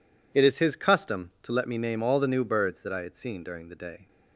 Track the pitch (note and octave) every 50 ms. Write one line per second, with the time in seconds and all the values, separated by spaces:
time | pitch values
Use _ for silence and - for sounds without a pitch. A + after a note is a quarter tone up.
0 | _ _ _ _ _ _ _ C#3 C3+ C#3 B2+ - E3 D#3 - _ - - G3 F#3
1 | - - G#2+ F#2 F2+ F2 _ _ - - A#2+ B2 - A#2+ A#2+ A2+ A#2 A#2 A2+ A2
2 | A2+ A#2+ C3+ C#3+ C#3 C3 C3 C3 B2 G#2 A2 G#2+ G2+ F#2 F2 - - G2 F#2+ F#2
3 | F2 F2+ - - - B2+ G#2+ F2+ E2 F2 F2 E2 E2 E2+ E2+ D#2 F2+ F2 E2 -
4 | G2 _ _ _ _ _ _